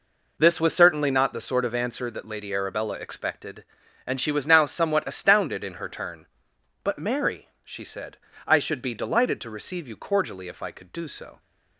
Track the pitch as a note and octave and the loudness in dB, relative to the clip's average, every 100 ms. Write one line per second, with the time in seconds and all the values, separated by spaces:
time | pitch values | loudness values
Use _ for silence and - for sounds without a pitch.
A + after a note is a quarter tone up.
0 | _ _ _ _ E3 E3+ D#3+ - F3 D3+ | _ _ _ _ 4 6 2 8 8 8
1 | D3 C3 C3+ A2+ - B2+ B2 A#2+ B2 - | 2 2 2 -2 -2 0 0 0 -2 -4
2 | B2 G#2+ A2 G#2+ G2+ G2 G2 G#2 A2 F2 | -6 -6 -8 -8 -4 -2 -2 -2 -2 -4
3 | F2+ - G2 - G2+ G2+ - _ _ _ | -8 -4 -6 -6 -14 -14 -20 _ _ _
4 | - C3 D#3 D3 C3+ D#3+ D3 - E3 D3+ | -6 -2 0 -2 6 6 6 0 2 2
5 | - - - G#3 E3 G2+ G2 F2+ G2 - | 0 0 4 4 2 -4 -6 -6 -8 -6
6 | F#2+ E2 D#2 _ _ _ _ _ G3 E3+ | -8 -10 -20 _ _ _ _ _ -6 -4
7 | E3+ C#4 F3 E2+ - _ - - G#2 G#2 | -4 -2 -2 -4 -14 _ -16 -12 -10 -10
8 | D#2+ - _ - - D#3 - C#3 B2+ G#2+ | -10 -14 _ -18 0 0 2 -4 -4 -4
9 | A2 F3 B3 B2+ A#2 G#2+ - F3+ C3+ G#2 | 0 0 0 -2 -6 -10 -8 -8 -8 -12
10 | - G3+ C3+ F#2+ F#2 - F#2 - F#2+ E3+ | -2 0 0 -6 -10 -8 -10 -10 -12 -10
11 | E3 - - - _ _ _ | -10 -10 -14 -16 _ _ _